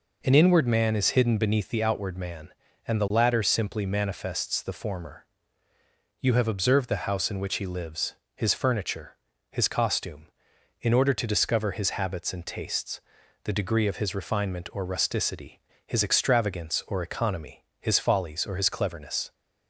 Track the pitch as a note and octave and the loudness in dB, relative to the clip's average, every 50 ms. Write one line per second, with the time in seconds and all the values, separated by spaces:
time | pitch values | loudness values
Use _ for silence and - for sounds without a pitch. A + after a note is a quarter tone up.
0 | _ _ _ _ - C3 C3 D3 E3+ F#3 F3+ E3+ C3+ A#2+ A#2 A2+ A2+ A2 A2 G#2+ | _ _ _ _ 2 6 6 8 8 8 6 6 6 4 2 4 4 2 2 2
1 | G2 - - C3+ A#2+ A#2+ A#2 G2+ A2 G#2 G#2+ G#2+ G2 - - A2 A2 A2 G#2+ - | 0 2 4 4 4 4 4 2 4 2 2 2 0 0 -2 0 2 0 0 0
2 | G2+ F#2+ F2 F#2 F#2 F2+ E2+ D#2 D#2 - - _ _ _ _ _ _ - A2+ G#2 | -2 -6 -4 -4 -6 -6 -6 -10 -12 -16 -20 _ _ _ _ _ _ -2 2 2
3 | G#2 G2 G2+ A2 A#2+ A#2+ A#2+ A#2 G#2 - - - G#2+ G2 - G#2+ G2+ F#2+ G2 G#2 | 2 2 4 4 4 4 4 2 2 2 0 0 0 -2 -2 -2 -2 0 0 0
4 | G#2 G2+ F#2 - - F#2+ F2 - - - - - - - F#2+ - - A2 G2 F2+ | 0 -2 -4 -4 -6 -6 -6 -6 -6 -4 -6 -6 -4 -6 -8 -4 -4 -4 -4 -4
5 | E2 D2 C#2+ - _ _ _ _ _ _ _ _ _ _ _ _ _ _ _ _ | -6 -10 -12 -16 _ _ _ _ _ _ _ _ _ _ _ _ _ _ _ _
6 | _ _ _ _ - C3 A2+ A#2+ A2+ A2+ G#2 F#2 - B2 C3 C#3+ B2+ - A2+ F2+ | _ _ _ _ 0 2 4 4 2 2 0 0 2 4 4 4 2 0 -4 -2
7 | - - G2+ F#2+ - - G#2 F#2+ G2 F#2+ - - G2+ F#2 F2+ F2+ E2+ D#2+ D#2+ - | 0 -2 -2 -2 -2 -2 -2 -2 -2 -2 -2 -4 -4 -4 -4 -4 -6 -6 -6 -6
8 | - - - _ _ _ _ - A#2 G#2+ - - - C3 A#2+ G#2+ F#2 - - E2 | -6 -6 -8 _ _ _ _ -2 0 0 0 0 0 0 0 0 -2 -4 -6 -8
9 | D2+ - - _ _ _ _ _ _ _ - - A2+ - - - A#2 G#2+ - - | -10 -16 -20 _ _ _ _ _ _ _ -4 -2 -2 0 0 0 0 0 0 -4
10 | - F2+ D2+ D2+ D#2 _ _ _ _ _ _ _ _ _ _ _ - A#2 A#2 B2 | -6 -8 -10 -12 -18 _ _ _ _ _ _ _ _ _ _ _ 2 4 4 6
11 | C3+ C#3 B2+ - - G#2 G#2 - - - A#2+ A2 G#2 G2+ F2+ - G2+ - - - | 4 4 2 0 0 -2 0 0 0 0 0 0 0 -2 -2 -2 -4 -2 -2 -2
12 | G2 F#2 F#2 F2 - - - F2+ E2 - - - D#2+ - - - - - - - | -4 -2 -4 -6 -6 -6 -8 -6 -8 -8 -8 -8 -8 -6 -6 -6 -6 -8 -14 -14
13 | _ _ _ _ _ _ _ _ _ - G2 G#2+ F#2+ F#2 A2+ A2+ G#2+ G2+ F#2+ - | _ _ _ _ _ _ _ _ _ -2 -2 -2 0 2 2 2 2 2 0 -2
14 | A2 F#2+ - F#2+ - - A2+ G#2 G2+ F#2+ F#2 F2 F2 - - G2+ F#2+ F2+ F#2 - | -4 -2 -2 -6 -4 -2 -2 0 0 -2 -4 -6 -8 -8 -6 -6 -4 -4 -2 -2
15 | - - - A2 - - F#2+ - C#2 C#2+ - _ _ _ _ _ _ _ - A2 | -2 -2 -2 -2 -2 -4 -6 -8 -12 -16 -16 _ _ _ _ _ _ _ -2 -2
16 | G#2+ F#2+ - - - - B2+ A#2+ G#2+ G#2 F#2 F2 E2 D#2+ - - - - G#2 F#2 | 0 0 0 0 2 4 2 4 2 0 -2 -4 -6 -4 -6 -6 -4 -4 -4 -4
17 | F2 - - - A#2 G#2+ F#2+ E2 D#2 B1+ - _ _ _ _ _ - A2 G#2 - | -4 -4 -2 -2 -2 -2 -2 -4 -8 -10 -16 _ _ _ _ _ -2 0 0 0
18 | - - G#2+ G2 F2+ D#2+ D#2 - - A2 F#2+ F2+ G2 - - - G#2+ F2+ E2+ D#2 | 2 2 0 0 0 -4 -6 -6 -6 -4 -2 -2 -2 -2 0 -2 -2 -2 -2 -8
19 | D2 - - - - - _ _ _ _ _ _ _ | -10 -8 -8 -8 -8 -8 _ _ _ _ _ _ _